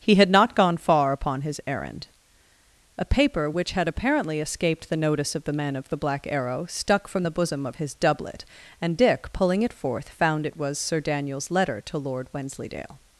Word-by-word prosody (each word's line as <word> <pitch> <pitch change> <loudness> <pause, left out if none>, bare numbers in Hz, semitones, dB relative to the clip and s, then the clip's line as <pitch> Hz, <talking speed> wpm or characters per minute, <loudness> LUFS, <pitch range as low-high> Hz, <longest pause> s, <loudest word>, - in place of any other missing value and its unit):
He 215 -1 +6
had 200 -1 +8
not 200 +4 +7
gone 180 -5 +5
far 150 -4 +4
upon 140 0 -3
his 150 -1 -5
errand. - - -6 0.9
A - - -3
paper, 175 - +2
which 175 +2 -2
had 180 -3 0
apparently 195 - 0
escaped 160 +1 -2
the 165 - -2
notice 150 -1 0
of 160 - -5
the 150 - -3
men 145 -2 -3
of 130 0 -9
the 160 - -3
Black 140 -1 -3
Arrow, 135 +3 -3
stuck 200 +3 +1
from 190 -3 -2
the 165 - -1
bosom 155 -5 -2
of 125 - -7
his 150 -5 -6
doublet, 150 - -1 0.3
and 170 0 -2
Dick, 250 - +3
pulling 190 +1 +2
it 240 - 0
forth, 135 0 -6
found 155 -2 +1
it - - -6
was 145 -1 -3
Sir 165 +2 0
Daniel's 140 -2 -3
letter 185 +1 +1
to 160 - -7
Lord 130 -3 -6
Wensleydale. 135 -2 -10
155 Hz, 200 wpm, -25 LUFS, 140-175 Hz, 0.9 s, had